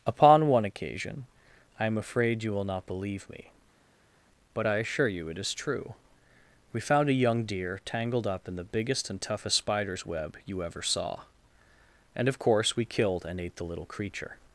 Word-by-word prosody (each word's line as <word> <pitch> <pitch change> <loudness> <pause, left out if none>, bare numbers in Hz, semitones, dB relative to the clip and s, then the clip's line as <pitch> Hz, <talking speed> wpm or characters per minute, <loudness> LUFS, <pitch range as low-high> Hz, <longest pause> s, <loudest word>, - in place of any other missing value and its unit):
Upon 150 +1 +9
one 120 -6 +5
occasion 120 +6 -7 0.5
I 110 - +1
am 110 0 0
afraid 115 +1 0
you 110 -2 -2
will 100 0 -1
not 95 -1 -5
believe 100 +1 -6
me, - - -16 1.1
but 110 0 0
I 105 -1 +3
assure 115 +2 +2
you 85 -5 -6
it 80 +3 -9
is 100 - -1
true - - -5 0.8
we 115 - -3
found 145 +6 +4
a 130 -1 +4
young 115 -1 +3
deer 95 -2 -5
tangled 115 -1 -2
up 95 -1 -5
in 90 - -8
the 90 - -7
biggest 115 +7 -2
and 95 0 -8
toughest 105 0 +1
spider's 100 -3 -1
web - - -6
you 95 -2 -6
ever 85 - -8
saw; - - 0 1.0
and 125 +2 +1
of 135 - -1
course 110 -1 +4
we 120 - +1
killed 90 -6 0
and 90 +2 -7
ate 85 0 -9
the 85 - -7
little 85 0 -9
creature. 100 -2 -8
105 Hz, 185 wpm, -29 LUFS, 95-115 Hz, 1.1 s, Upon